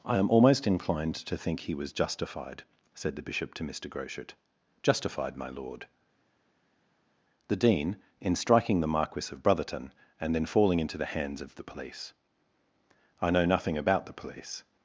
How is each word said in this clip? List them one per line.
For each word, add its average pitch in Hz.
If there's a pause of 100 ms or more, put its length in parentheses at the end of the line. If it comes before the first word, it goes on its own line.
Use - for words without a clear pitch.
"I -
am 98
almost 127
inclined 80 (140)
to -
think 80
he 85
was 71
justified," - (320)
said 73
the 73
Bishop 71
to -
Mister 71
Groschut. 67 (480)
"Justified, 71
my 65
lord! 65 (1600)
The 101
Dean; 95 (240)
in 90
striking 110
the 80
Marquis 78
of 71
Brotherton, 76 (280)
and 80
then 80
falling 98
into 80
the 76
hands 71
of 69
the -
police!" - (1080)
"I 87
know 90
nothing 87
about 85
the 80
police." - (220)